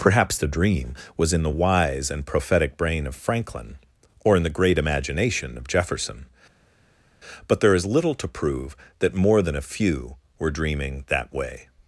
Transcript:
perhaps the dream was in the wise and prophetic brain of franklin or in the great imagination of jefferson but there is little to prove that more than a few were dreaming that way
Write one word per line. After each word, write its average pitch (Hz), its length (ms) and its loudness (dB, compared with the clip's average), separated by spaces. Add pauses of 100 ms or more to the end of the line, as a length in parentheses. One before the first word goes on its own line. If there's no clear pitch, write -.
perhaps 107 380 4
the - 80 0
dream 73 480 0 (200)
was 80 160 0
in 82 120 2
the 78 60 0
wise 78 600 0
and 73 140 -6
prophetic 78 540 0
brain 80 280 -2
of 65 80 -8
franklin 110 640 -6 (480)
or 107 100 6
in 87 100 4
the 82 40 0
great 87 300 4
imagination 71 800 -2
of 60 100 -14
jefferson - 560 -2 (1200)
but 110 140 2
there 101 160 6
is 90 100 0
little 151 300 0
to - 100 -8
prove 69 500 -6 (220)
that - 160 0
more 101 300 4
than 80 100 -2
a 71 80 -4
few 67 540 -4 (240)
were 80 100 0
dreaming 71 600 -4
that 67 220 -4
way 65 360 -8 (200)